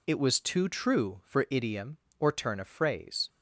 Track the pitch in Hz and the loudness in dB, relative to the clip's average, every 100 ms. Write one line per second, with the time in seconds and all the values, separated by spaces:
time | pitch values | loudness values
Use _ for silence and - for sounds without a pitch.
0 | - 156 135 - - 180 185 - 247 254 | -2 2 2 2 0 0 0 0 2 2
1 | 104 98 _ 139 - 131 117 104 113 156 | 0 -6 _ 0 2 0 0 -4 -8 -14
2 | _ _ 151 - 123 101 95 - 156 98 | _ _ 0 0 -4 -4 -8 -2 -2 -2
3 | - - - _ | -8 -6 -6 _